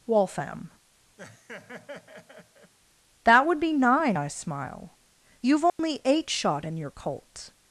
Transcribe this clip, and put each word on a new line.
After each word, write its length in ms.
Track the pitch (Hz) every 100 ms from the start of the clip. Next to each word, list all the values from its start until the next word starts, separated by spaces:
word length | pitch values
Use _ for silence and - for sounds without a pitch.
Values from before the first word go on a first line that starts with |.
| -
Waltham." 640 | 220 185 - 139 - - _ _ _ _ - 185 - _ 208 - 247 - 277 - 208 214 254 - _ - _ _ _ _ _
"That 220 | - 240
would 140 | 302 330
be 140 | 330
nine," 440 | 302 254 269 320
I 140 | 170 147
smile. 680 | - - 143 131 - - _ _ _ _ _
"You've 240 | 247 294
only 360 | 339 - 320 277
eight 240 | 262 302 -
shot 360 | - 196 147
in 120 | 160 160
your 140 | 143
Colt." 600 | - 151 139 _ - - _ _